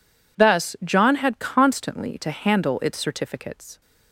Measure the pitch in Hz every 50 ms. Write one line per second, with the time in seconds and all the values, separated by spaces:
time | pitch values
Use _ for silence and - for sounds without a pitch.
0 | _ _ _ _ _ _ _ - 214 214 185 170 - - - _ 185 165 - 190
1 | 208 247 285 262 254 269 226 _ - - - 254 269 277 254 - - - - -
2 | - - - - - 160 147 - - 208 214 196 156 143 127 - - 151 - -
3 | - 151 - - - - - - - - - _ - - - _ _ _ _ _
4 | _ _